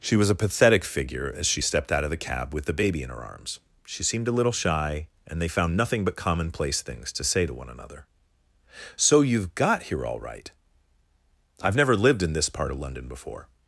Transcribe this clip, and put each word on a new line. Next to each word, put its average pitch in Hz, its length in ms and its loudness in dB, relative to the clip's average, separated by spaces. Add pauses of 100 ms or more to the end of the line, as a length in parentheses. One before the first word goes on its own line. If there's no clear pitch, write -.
She - 120 2
was 104 160 4
a 98 100 2
pathetic 110 420 6
figure 65 480 -4
as - 140 -6
she - 160 0
stepped - 320 -2
out 73 140 0
of 73 40 -4
the 80 160 -6
cab 64 280 -6
with 73 140 -4
the 78 120 -4
baby 90 240 0
in 62 60 -10
her 58 120 -12
arms. 50 380 -12 (260)
She - 160 -12
seemed 113 280 -2
a 120 80 2
little 120 160 4
shy, 76 560 -2 (180)
and 82 140 -4
they 85 80 0
found 85 260 2
nothing 110 300 0
but - 100 -2
commonplace 80 680 -2
things 58 300 -12
to - 140 -8
say 90 200 2
to 69 80 -6
one 62 160 -12
another. - 380 -16 (880)
"So - 240 6
you've 117 360 2
got 190 360 0
here 65 140 -4
all 58 160 -6
right." 55 300 -14 (1080)
"I've 98 140 0
never 131 220 6
lived 110 260 4
in 82 80 0
this 78 160 0
part 69 240 -4
of 67 80 -8
London 65 300 -10
before." - 400 -14 (180)